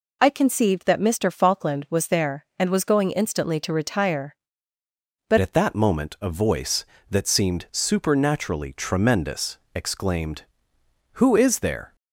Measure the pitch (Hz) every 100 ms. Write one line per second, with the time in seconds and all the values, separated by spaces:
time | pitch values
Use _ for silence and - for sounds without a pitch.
0 | _ _ 277 - 269 - 208 190 - 175
1 | 208 240 185 - 185 196 160 143 147 165
2 | - 175 151 139 _ - 185 190 - 208
3 | 190 - 214 - 170 156 - 160 156 208
4 | 196 147 139 _ _ _ _ _ _ _
5 | _ _ _ 107 92 160 202 101 107 78
6 | 78 - 98 82 110 78 65 - - _
7 | _ 98 - - 95 87 - - - 208
8 | - 139 147 151 - 78 71 - - 92
9 | 110 107 73 - - - _ - - -
10 | 95 87 78 76 _ _ _ _ _ _
11 | _ - 262 214 254 - 87 62 - _
12 | _